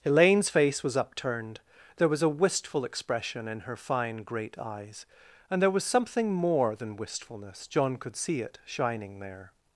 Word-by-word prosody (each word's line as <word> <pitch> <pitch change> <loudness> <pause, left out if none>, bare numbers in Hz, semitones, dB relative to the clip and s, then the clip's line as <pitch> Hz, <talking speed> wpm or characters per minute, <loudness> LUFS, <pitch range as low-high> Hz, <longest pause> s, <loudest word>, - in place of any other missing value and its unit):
Elaine's 180 +7 +7
face 140 -1 +4
was 140 -2 -1
upturned; 115 -3 -3 0.4
there 170 - +5
was 155 +1 0
a 160 - +6
wistful 155 -3 +1
expression 115 -1 -4
in 110 0 -7
her 120 - -8
fine, 115 -2 -3
great 110 0 -7
eyes, 105 -1 -11 0.4
and 190 0 0
there 195 - +7
was 195 0 +1
something 235 -3 +2
more 165 -11 +2
than 110 -2 -9
wistfulness. 105 -2 -10
John 135 -4 +1
could - - -11
see - - -2
it - - -10
shining 105 -5 -4
there. 95 -1 -14
125 Hz, 165 wpm, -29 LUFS, 110-160 Hz, 0.4 s, Elaine's